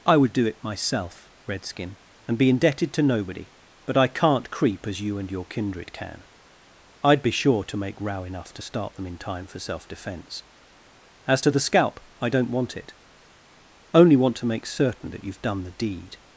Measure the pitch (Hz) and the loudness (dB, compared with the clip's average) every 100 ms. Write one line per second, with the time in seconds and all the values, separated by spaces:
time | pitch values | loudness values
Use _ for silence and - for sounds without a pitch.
0 | - 160 131 131 113 - 107 101 - 123 | 6 6 6 2 0 -2 -8 -6 -4 -4
1 | 87 - - - - 98 - - 90 101 | -6 -12 -20 -18 -8 -8 -8 -10 -10 -12
2 | _ _ - 117 131 127 165 139 156 - | _ _ -4 2 4 4 2 2 -2 2
3 | 147 117 92 87 - _ _ _ - 135 | 2 2 -2 -10 -14 _ _ _ -2 2
4 | 131 - 165 131 - - 135 95 110 95 | 2 4 2 2 -2 0 0 0 -8 -6
5 | 104 101 95 95 90 - 101 90 87 - | -4 -4 -6 -8 -6 -6 -4 -6 -12 -12
6 | 90 82 - - _ _ _ _ _ _ | -14 -14 -20 -20 _ _ _ _ _ _
7 | 143 143 123 - 143 113 95 104 98 - | 2 4 2 2 2 2 -2 -6 -6 -6
8 | 101 98 90 92 - - - 117 101 - | -8 -6 -8 -10 -12 -14 -8 -8 -8 -8
9 | 92 87 - 90 90 90 - 82 - - | -10 -10 -8 -8 -10 -12 -8 -10 -10 -12
10 | - 87 - - _ _ _ _ _ _ | -10 -12 -12 -16 _ _ _ _ _ _
11 | _ _ - 131 147 143 - 196 123 - | _ _ 0 2 2 2 2 4 2 -2
12 | - - 120 131 120 120 120 - - - | -20 -6 0 0 0 -2 -4 -8 -14 -20
13 | _ _ _ _ _ _ - _ _ 165 | _ _ _ _ _ _ -20 _ _ 6
14 | 175 135 131 113 120 113 - - 135 - | 8 8 4 2 -4 -4 -6 0 0 0
15 | - - 101 - 120 98 90 90 113 87 | -10 -10 -12 -6 -6 -6 -8 -6 -6 -6
16 | 90 - _ | -12 -20 _